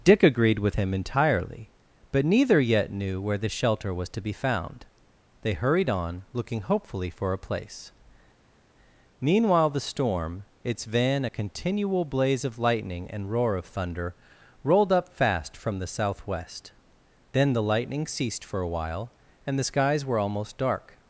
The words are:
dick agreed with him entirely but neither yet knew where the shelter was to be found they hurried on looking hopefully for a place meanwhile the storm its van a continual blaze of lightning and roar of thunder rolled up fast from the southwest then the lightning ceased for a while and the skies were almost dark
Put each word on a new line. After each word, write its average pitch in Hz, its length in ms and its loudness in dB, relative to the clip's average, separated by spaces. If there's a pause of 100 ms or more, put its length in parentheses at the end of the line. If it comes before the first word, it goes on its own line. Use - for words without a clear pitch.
dick 202 200 8
agreed 113 340 6
with 101 200 0
him 95 180 0
entirely 107 760 0 (400)
but 139 120 2
neither 240 360 6
yet 113 320 2
knew 95 300 -4
where 104 160 0
the 104 120 -2
shelter 107 440 0
was 90 160 -4
to 104 120 -8
be 107 100 -4
found 117 540 -4 (560)
they 110 120 0
hurried 151 360 0
on 90 420 -4
looking 117 300 -6
hopefully 98 480 -4
for 95 240 -4
a 98 40 -4
place - 540 -10 (1300)
meanwhile 170 500 4
the 143 100 -2
storm 92 640 -2 (200)
its 120 200 -4
van 123 420 0
a 120 60 -4
continual 185 760 -4
blaze 135 400 0
of 117 160 -6
lightning 104 500 -2
and 101 220 -6
roar 117 240 0
of 90 100 -4
thunder 87 500 -6 (500)
rolled 185 260 4
up 180 160 2
fast 95 480 -2
from 101 240 -4
the 92 80 -6
southwest - 840 -6 (580)
then 139 220 2
the 113 100 2
lightning 123 420 0
ceased - 380 -4
for - 160 -6
a 90 100 -2
while 85 420 -4 (360)
and 139 120 -2
the 135 40 0
skies 139 440 0
were 123 140 0
almost 104 400 -2
dark - 380 -2 (120)